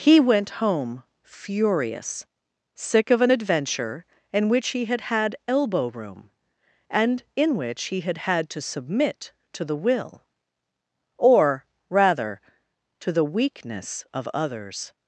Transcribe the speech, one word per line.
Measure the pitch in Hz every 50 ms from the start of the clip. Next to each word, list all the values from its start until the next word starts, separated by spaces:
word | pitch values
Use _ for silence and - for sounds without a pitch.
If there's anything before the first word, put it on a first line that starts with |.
He | - 294 320 320
went | 262 247 226 202 202 - -
home, | - 226 214 180 151 131 117 120 131 - _ _ _
furious, | _ _ - - - - 196 208 220 214 190 156 127 113 - - - - - - - _ _ _ _ _ _ _ _ _ _
sick | - - - - 220 220 -
of | 247 226
an | 254 254
adventure | 254 233 220 196 175 151 139 - - - 120 110 117 160 - _ _ _ _ _
in | - 208 214
which | 214 233 254 233 -
he | - 247 240
had | 208 247 233
had | - - 233 220 214 214 208 - _
elbow | - 254 285 294 226 185 160 127 120
room, | 110 120 110 104 92 95 101 _ _ _ _ _ _ _ _ _ _ _ _ _
and | - 208 220 240 254 247 _ _ _
in | - 302 320 277
which | 180 127 117 120 - -
he | - 196 185
had | 156 180 170 165
had | - 196 180 170 160 _
to | - 156
submit | 139 - - 151 123 135 180 240 294 220 - _ - - _ _ _ _
to | - - 170
the | 143 151
will, | 147 165 233 262 233 139 - - - _ _ _ _ _ _ _ _ _ _ _ _ _ _ _ _ _ _ _
or, | - - 254 254 208 156 143 135 135 _ _ _ _ _ _
rather, | 180 196 196 190 165 139 113 107 101 - _ _ _ _ _ _ _ _ _ _ _ _
to | - 190
the | 160 165 156
weakness | 147 156 214 262 277 _ - - 120 113 98 90 - - - - _ -
of | 131 127 - -
others. | 143 160 143 123 110 101 98 92 - - - _ _ _